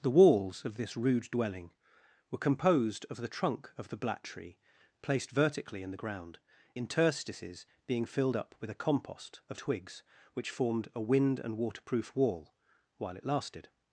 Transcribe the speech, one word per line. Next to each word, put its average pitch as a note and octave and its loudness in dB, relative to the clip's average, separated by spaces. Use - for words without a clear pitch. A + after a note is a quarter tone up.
The C3 2
walls B2+ 8
of A2 -6
this A#2 -6
rude A#2+ 2
dwelling G2 -2
were B2+ -6
composed C#3 2
of A#2 -8
the A#2 -6
trunk - -4
of A#2 -10
the A2+ -6
black A2 -4
tree, F2+ -14
placed C3+ -2
vertically C#3 -2
in F#2+ -8
the F#2+ -8
ground, F#2 -8
interstices B2 -2
being A#2 0
filled C3 0
up - -6
with G#2+ -8
a - -10
compost - -2
of - -10
twigs, - -6
which A#2+ -6
formed A#2 -2
a A2+ -4
wind C3+ 2
and A2+ -6
waterproof A2+ -4
wall, G#2 0
while F#2 -8
it - -12
lasted. C3 -4